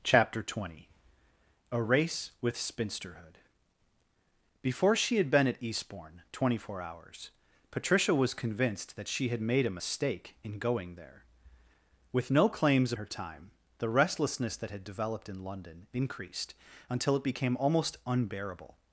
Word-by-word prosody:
CHAPTER - - +6
twenty 90 -8 -8 0.8
A 120 - 0
RACE 135 +8 +2
WITH 120 -1 -1
SPINSTERHOOD 90 -7 -5 1.3
BEFORE 185 - +4
she 230 +1 +3
had 190 -9 +3
been 140 0 +7
at 125 -1 -1
Eastbourne 90 -7 -7
twenty 125 -3 +1
four 105 -4 -9
hours 85 -1 -12 0.4
Patricia 190 0 +4
was 130 -2 +3
convinced 115 -3 -2
that - - -10
she 130 - 0
had 120 -2 -2
made 125 +3 +3
a 95 - -6
mistake 85 - -3
in 105 -1 -9
going 100 -6 -2
there. 85 -7 -19 0.9
With 125 0 0
no 155 +10 +8
claims 135 - +4
her 105 -3 -5
time, - - -10 0.3
the 115 -1 -2
restlessness 140 -3 +2
that 115 - -8
had 100 -2 -10
developed 110 +1 -5
in 95 -2 -10
London 90 -2 -11
increased 125 -8 -4 0.3
until 125 +3 +2
it 140 - 0
became 125 -1 0
almost 155 +4 +2
unbearable. 100 -8 -3
120 Hz, 145 wpm, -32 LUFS, 100-130 Hz, 1.3 s, no